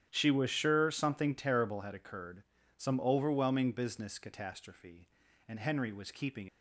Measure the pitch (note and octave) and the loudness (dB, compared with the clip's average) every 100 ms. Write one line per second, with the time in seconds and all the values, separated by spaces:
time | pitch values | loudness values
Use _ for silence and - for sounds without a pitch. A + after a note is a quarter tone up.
0 | _ - D3+ C#3 B2+ - D#3 D3+ D#3 - | _ 2 4 4 2 2 4 4 2 2
1 | D3+ C#3 D3 C3+ C#3 B2 A2 G#2 G2+ G2 | -2 2 -2 0 2 2 2 -2 -6 -10
2 | - G2 F2 F2+ - _ _ _ - C3 | -10 -10 -10 -14 -20 _ _ _ -2 2
3 | B2 C#3 D3 C#3+ C3 C3+ B2+ A2+ B2 - | 4 4 4 2 4 4 2 0 -4 -4
4 | G#2 - G2+ - G2 - - F#2 F#2 F2 | -8 -10 -14 -10 -10 -10 -18 -18 -18 -20
5 | F2 _ _ _ - A2 A#2 D3+ A#2 G2+ | -20 _ _ _ -12 -4 0 0 0 -4
6 | F#2+ - C#3 A2+ F#2+ _ | -12 -6 -6 -4 -12 _